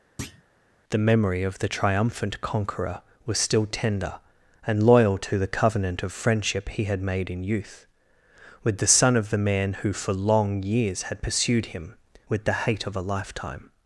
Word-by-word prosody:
The 115 - +1
memory 105 -4 +3
of 95 +1 -4
the 105 - -2
triumphant 100 +2 -1
conqueror 105 -2 -4 0.2
was - - -2
still 110 -1 +3
tender 105 -4 -4 0.4
and 105 -1 0
loyal 115 -5 +7
to 105 - -3
the 95 0 -1
covenant 100 -4 0
of 90 - -6
friendship 105 -2 -1
he 115 - -4
had 100 -2 -3
made 95 -1 -3
in 90 0 -8
youth, 105 0 -6 0.8
with 110 -4 -1
the 105 - -1
son 125 +1 +8
of 105 -2 -1
the 110 - 0
man 100 -1 0
who 100 +1 -3
for 100 - -3
long 100 0 +1
years 100 -2 -1
had - - -9
pursued 120 -3 +1
him - - -13 0.3
with - - -3
the - - 0
hate 105 -4 -1
of 100 - -9
a 95 - -3
lifetime. 100 +1 -7
100 Hz, 175 wpm, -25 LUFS, 95-110 Hz, 0.8 s, son